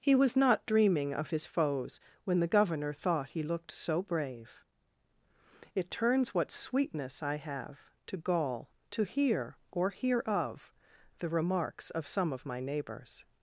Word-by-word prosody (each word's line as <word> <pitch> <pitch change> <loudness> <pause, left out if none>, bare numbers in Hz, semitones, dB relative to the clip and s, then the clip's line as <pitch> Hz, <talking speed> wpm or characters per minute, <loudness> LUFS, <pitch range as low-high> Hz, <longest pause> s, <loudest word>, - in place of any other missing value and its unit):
He 275 -1 +6
was 265 -1 +5
not 265 -4 +6
dreaming 195 -11 +4
of 155 +2 -3
his 155 -2 -1
foes 145 -6 -1 0.3
when 180 -3 +3
the 170 - +3
governor 165 -7 +3
thought 150 -1 -1
he 160 +1 -3
looked 170 +2 -4
so 165 +1 0
brave. 145 - -5 1.1
It 180 -2 -1
turns 250 +2 +3
what - - +1
sweetness 155 - -1
I 145 -1 -1
have 145 -1 -7 0.3
to 190 - -5
gall, 155 -8 -1 0.2
to 220 - 0
hear, 260 +3 0
or 185 +2 +1
hear 250 +4 +1
of, 215 -3 -2 0.5
the 170 - -3
remarks 170 +2 -1
of 165 -3 -4
some 180 -3 +1
of 130 0 -7
my 125 -2 -5
neighbors. 145 +3 -6
170 Hz, 155 wpm, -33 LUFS, 145-210 Hz, 1.1 s, He